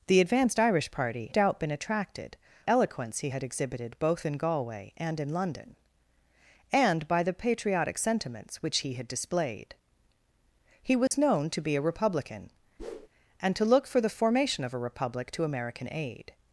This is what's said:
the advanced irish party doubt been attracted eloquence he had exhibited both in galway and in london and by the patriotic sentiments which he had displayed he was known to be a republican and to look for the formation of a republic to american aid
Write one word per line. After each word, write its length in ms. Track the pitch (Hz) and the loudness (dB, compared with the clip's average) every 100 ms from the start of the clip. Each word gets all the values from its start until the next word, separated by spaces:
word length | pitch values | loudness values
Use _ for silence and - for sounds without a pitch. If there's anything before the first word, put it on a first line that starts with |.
| - | 6
the 140 | 190 | 6
advanced 380 | 175 247 254 - | 6 4 4 4
irish 320 | 233 175 - | 4 2 0
party 400 | - 120 117 110 | -2 -4 -4 0
doubt 320 | 214 196 - | 2 2 2
been 100 | 156 | -4
attracted 640 | 147 - 214 185 - - - _ - - | -4 -4 -4 -4 -10 -14 -16 _ -8 2
eloquence 520 | 247 214 - 117 - | 4 2 -2 -8 -6
he 100 | 147 | -4
had 160 | 131 | -4
exhibited 560 | 131 - 139 123 120 - | -6 -4 -4 -4 -8 -2
both 260 | 156 170 160 | 0 0 -2
in 120 | 143 | -2
galway 560 | 160 156 117 107 98 - | -2 -2 -4 -8 -12 -6
and 220 | 165 156 | -4 -4
in 100 | 143 | -4
london 460 | 170 185 127 - - _ _ _ _ _ _ _ _ _ | -2 -2 -6 -12 -20 _ _ _ _ _ _ _ _ _
and 360 | - 240 165 160 | 4 4 2 2
by 160 | 175 | 0
the 100 | 175 | 0
patriotic 640 | 180 240 233 208 185 156 - | 0 -2 0 0 0 0 -2
sentiments 640 | 220 226 131 113 - - | -2 0 -4 -10 -12 -6
which 180 | 156 - | -2 -2
he 140 | 143 | -2
had 140 | 123 117 | -6 -6
displayed 680 | 123 - 175 147 104 - - _ _ _ _ _ _ _ _ _ _ | -8 -2 -2 -2 -4 -14 -20 _ _ _ _ _ _ _ _ _ _
he 140 | - 254 | 0 2
was 220 | 254 - | 2 4
known 320 | 294 175 156 | 4 4 2
to 120 | 175 | -2
be 140 | 156 143 | 0 0
a 60 | |
republican 680 | 156 170 214 160 - 104 92 _ _ _ - - - _ _ _ | 0 0 0 0 -4 -12 -14 _ _ _ -12 -12 -16 _ _ _
and 160 | 190 180 | -2 0
to 100 | 220 | 4
look 200 | 262 269 | 4 4
for 160 | 254 | 0
the 80 | 220 | 0
formation 540 | - 226 247 285 - | 0 2 2 0 -2
of 100 | 127 | -4
a 40 | 127 | -4
republic 520 | 120 - 127 123 123 | -6 -4 -4 -4 -6
to 120 | - | -2
american 480 | 156 135 120 - 127 | -2 -2 -4 -6 -8
aid 420 | 156 143 - - _ _ | -6 -6 -8 -18 _ _